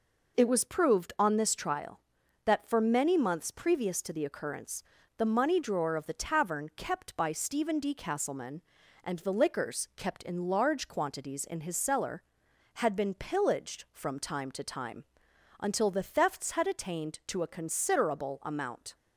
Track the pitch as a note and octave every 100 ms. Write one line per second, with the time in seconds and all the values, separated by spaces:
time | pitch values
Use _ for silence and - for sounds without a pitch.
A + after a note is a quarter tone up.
0 | _ _ _ - A#3+ B3 - - E4 G3
1 | F3 - G#3 G#3+ A3 - E3+ D3 - -
2 | _ _ _ _ - G#3 - A3+ A3 A#3
3 | D4+ F4+ G#3+ E3+ - - E4+ E4+ G#3 F3
4 | - D#3+ D3 - D3 C3+ - - _ _
5 | _ - A3+ A3+ C#4 F4+ C4+ F#3+ D#3+ D#3+
6 | D3+ - - D#4 A3+ D3+ D3+ - - F#4
7 | - - D#3+ D#3+ - C#4+ D#4 D#4 C#4+ C#4+
8 | - D3+ - C3+ B2 D3+ _ _ - -
9 | - F3 G3 G3 E4 - A#2 - - -
10 | F#3+ - - F3 F3 F#3+ C4+ D4 - -
11 | C#3+ C#3+ C#3 C#3 - E3 D#3 F3 - C4+
12 | C3+ C3 _ _ _ _ _ - A#3 G3
13 | G3+ F#3 - F#4 F#4+ D3 - - - -
14 | D3+ C3+ - D3 C3+ - C3+ C#3+ B2 G#2
15 | - _ _ _ _ - G#3 G3+ G#3+ F#3+
16 | F#3 - F4+ - - - G3 G3 - E3
17 | D#3 - - F#3+ D#3+ - D#3+ - - F#4
18 | F#3 D3 C#3 C#3 D3+ D3 C3 A#2 - -
19 | _